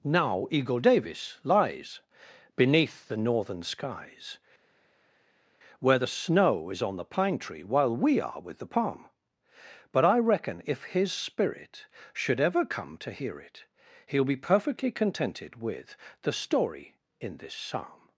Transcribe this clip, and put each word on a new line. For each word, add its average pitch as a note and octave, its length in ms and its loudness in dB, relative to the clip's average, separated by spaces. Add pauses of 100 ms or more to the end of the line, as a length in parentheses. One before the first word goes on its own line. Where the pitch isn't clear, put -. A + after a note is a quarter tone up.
Now C3+ 460 2
Eagle C3 300 0
Davis B2+ 640 2
lies C3 560 0 (560)
Beneath C3 520 4
the A2+ 100 -4
Northern A2 440 -2
skies, - 760 -10 (1400)
Where B2+ 220 4
the B2 80 0
snow B2+ 640 2
is F#2+ 100 -6
on G2 160 -2
the F2 80 -6
pine F#3+ 340 -2
tree D#2 240 -10
while A#2+ 320 0
we A#3 280 2
are A#1 180 -8
with F2+ 180 -14
the - 80 -10
palm; F#3+ 440 -4 (840)
But C3+ 140 6
I A3 120 6
reckon G#3+ 460 0
if - 300 -6
his F#3 180 2
spirit - 760 -4 (280)
Should - 260 -2
ever F3+ 240 2
come D#2 320 -8
to - 160 -10
hear G2 260 -8
it, - 280 -20 (400)
He'll C#3 180 2
be C3+ 240 -2
perfectly G#3+ 420 2
contented D3+ 680 -2
with A2 380 -6 (280)
the D3 100 -2
story F#2 640 -2 (240)
in F2+ 160 -8
this - 160 -14
psalm. - 640 -10